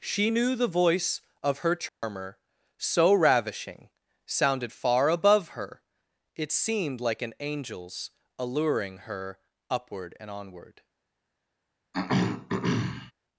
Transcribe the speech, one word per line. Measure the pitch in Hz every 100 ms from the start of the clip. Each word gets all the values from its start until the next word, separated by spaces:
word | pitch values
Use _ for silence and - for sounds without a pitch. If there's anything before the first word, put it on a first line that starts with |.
She | - - 208
knew | 226 247
the | 240 240
voice | 170 175 170 - - _ _
of | 143 135
her | 170
charmer, | 170 - _ 110 98 95 95 _ _ _ _
so | - - 170
ravishing, | 202 156 123 107 - - - - _ _ _ -
sounded | - 143 135 117
far | - 127 123 143
above | 170 202 208 175
her. | - 101 - _ _ _ _ _ -
It | 156
seemed | - - 220 160 123
like | 120 113
an | 113 -
angel's, | 147 147 135 98 90 - - _ _ -
alluring | 123 135 156 123 98 95 -
her | 98 95 95 _ _ _
upward | 127 - 98 87 -
and | 107
onward. | 101 98 90 - - _ _ _ _ _ _ _ _ _ _ _ 92 - 64 58 - - - 62 58 60 - - _ _